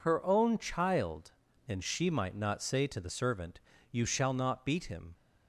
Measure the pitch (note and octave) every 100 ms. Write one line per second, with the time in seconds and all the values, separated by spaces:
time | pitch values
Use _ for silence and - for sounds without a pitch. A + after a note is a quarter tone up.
0 | E3 E3 F3+ G#3 A#3 A3+ - - F#3 F3+
1 | F2+ D#2 - _ _ _ - F#2+ - -
2 | F3 D3 F#2 G2+ G#2 G2+ - C3 C#3+ -
3 | F2 - B2+ G#2 E2 - - - _ A#2+
4 | A#2 - C3+ B2+ C3 B2 - E3+ - E2+
5 | F2 E2+ _ _